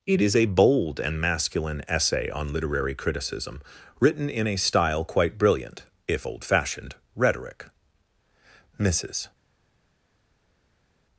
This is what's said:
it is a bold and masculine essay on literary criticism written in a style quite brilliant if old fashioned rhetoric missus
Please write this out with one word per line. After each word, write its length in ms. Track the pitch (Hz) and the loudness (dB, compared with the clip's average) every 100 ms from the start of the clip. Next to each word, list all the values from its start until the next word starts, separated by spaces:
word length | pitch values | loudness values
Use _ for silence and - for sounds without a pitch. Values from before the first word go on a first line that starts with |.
| - | 0
it 120 | 92 | 2
is 160 | 104 | 4
a 120 | 113 113 | 4 4
bold 520 | 92 110 139 82 69 | 6 6 6 0 -4
and 220 | 64 80 | -4 -2
masculine 640 | 85 82 - - 78 73 - | 0 -2 -2 -4 -4 -6 -4
essay 400 | 80 - 69 - | -2 0 -2 -4
on 200 | 73 73 | -6 -4
literary 440 | 76 76 69 69 | -4 -2 -2 -4
criticism 640 | 69 - 71 - 53 - - - - - _ | -4 -4 -4 -6 -8 -10 -12 -18 -20 -20 _
written 320 | 139 151 143 | 2 4 -4
in 160 | 123 110 | -2 -2
a 80 | |
style 500 | 98 - 95 82 78 | 0 2 2 2 0
quite 320 | 80 95 85 104 | 0 2 0 4
brilliant 460 | 104 76 57 - - _ - | 2 4 -2 -14 -20 _ -4
if 200 | 82 | -4
old 200 | 65 57 | -4 -10
fashioned 500 | - 90 67 - 62 - _ - | 0 0 0 -8 -12 -16 _ 0
rhetoric 480 | 120 62 64 - - _ _ _ _ _ _ _ _ - _ - | 0 0 -8 -14 -20 _ _ _ _ _ _ _ _ -20 _ 0
missus 520 | 101 85 - - - _ _ _ _ _ _ _ _ _ _ _ _ _ _ _ _ _ _ | 0 0 -4 -10 -12 _ _ _ _ _ _ _ _ _ _ _ _ _ _ _ _ _ _